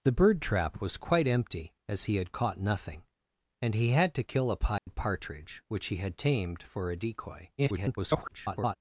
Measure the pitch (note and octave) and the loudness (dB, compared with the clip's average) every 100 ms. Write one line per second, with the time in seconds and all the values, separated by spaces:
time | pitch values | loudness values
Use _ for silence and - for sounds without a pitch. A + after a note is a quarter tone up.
0 | C#3 B2 G3 F#3+ - G2 D#2+ - G2 - | 2 6 6 6 0 0 0 -2 -4 -4
1 | - E3+ C#3 B2 A#2 F#2 D#2+ _ - G#2 | 2 4 4 2 2 -6 -8 _ -4 -2
2 | - G2+ F2+ - A#2 F#2 G2 G2+ - D#2+ | 2 0 0 -2 -2 0 0 0 -4 -14
3 | - _ _ _ _ _ A#2+ G#2+ A#2 C3+ | -16 _ _ _ _ _ -2 2 4 4
4 | F3+ - - C3+ B2+ G2+ - G#2 - - | 4 0 -2 0 0 0 0 0 -4 -6
5 | G#2+ F#2+ - D#2 D2+ - _ G#2 - F2+ | -2 -4 -6 -12 -14 -18 _ -4 -2 -2
6 | G2 - C#3+ C3 F2 F2 - G#2 F2+ F2 | -4 -2 0 0 -2 -6 -10 -6 -4 -2
7 | A#2 G#2+ - D#2+ F2 - C#3 F#2 G2+ A2+ | -4 -6 -12 -14 -16 -2 0 0 -2 -2
8 | F#2 - - - - F#2 A2 G2 | 0 0 -2 -8 -8 -2 -2 -2